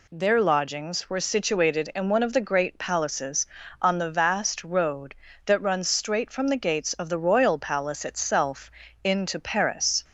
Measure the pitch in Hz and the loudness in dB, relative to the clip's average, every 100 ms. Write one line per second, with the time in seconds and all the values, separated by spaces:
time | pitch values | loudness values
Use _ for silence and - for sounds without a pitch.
0 | _ 165 190 233 190 147 143 143 156 180 | _ -2 2 4 4 2 2 -6 -6 -8
1 | - 185 - 214 - 202 160 151 151 196 | -6 -4 -2 -2 0 2 2 2 -4 -4
2 | 190 214 240 220 196 190 180 _ - 175 | 0 2 2 0 2 0 0 _ -2 0
3 | 151 - 135 147 - - - - 180 175 | 0 -4 -6 -6 -6 -12 -20 0 2 2
4 | 170 165 165 190 214 - 165 180 160 139 | -2 2 2 2 -2 -6 -2 0 0 -2
5 | 139 - - - - 202 196 185 180 - | -12 -18 -20 -12 2 2 2 -2 -2 -2
6 | - 214 - - 269 269 180 156 - - | 0 -2 -2 -2 -2 0 0 -2 -4 -6
7 | 165 170 170 226 254 156 - 143 143 147 | -4 0 4 6 4 2 -2 -2 -2 -6
8 | 143 - - 190 143 139 - - - _ | -8 -6 0 2 2 -2 -16 -20 -20 _
9 | 196 190 185 175 - 214 156 - - - | -2 0 -2 -6 -4 0 0 0 -2 -2
10 | - | -4